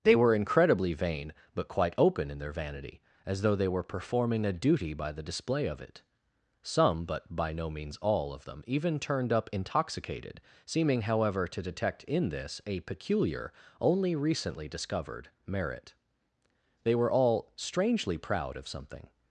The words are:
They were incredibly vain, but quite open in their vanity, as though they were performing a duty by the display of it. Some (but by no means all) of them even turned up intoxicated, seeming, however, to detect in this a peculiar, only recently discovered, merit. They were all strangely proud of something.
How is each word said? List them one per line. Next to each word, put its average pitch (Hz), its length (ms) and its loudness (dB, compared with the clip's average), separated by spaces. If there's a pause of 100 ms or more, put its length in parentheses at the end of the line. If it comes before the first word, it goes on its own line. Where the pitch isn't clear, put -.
They 226 120 10
were 117 180 8
incredibly 104 600 4
vain, 78 400 -2 (200)
but 85 140 -4
quite 87 300 2
open 131 340 4
in 73 80 -8
their 73 140 -6
vanity, 73 480 -8 (240)
as 95 160 -2
though 104 140 4
they 95 120 2
were 90 160 0
performing 113 640 -2
a 101 80 0
duty 90 400 0
by 76 180 -6
the 76 120 -10
display 127 440 -4
of 69 140 -6
it. - 200 -16 (640)
Some 87 420 2
(but 82 300 -6
by 80 180 0
no 82 160 -4
means 76 280 -8
all) 82 360 0
of 67 120 -14
them 73 220 -12
even 147 320 -2
turned 127 340 -2
up 113 180 0
intoxicated, - 920 -4 (240)
seeming, 143 380 2
however, 104 440 2
to - 140 -6
detect 90 440 -4
in 156 240 0
this 69 360 -8
a 95 160 -4
peculiar, 85 680 -2 (280)
only 180 360 2
recently 139 520 -2
discovered, 80 600 -6 (160)
merit. 80 480 -6 (880)
They 117 120 4
were 120 160 2
all 120 440 4
strangely 190 640 0
proud 73 400 -4
of 67 100 -12
something. - 440 -12 (200)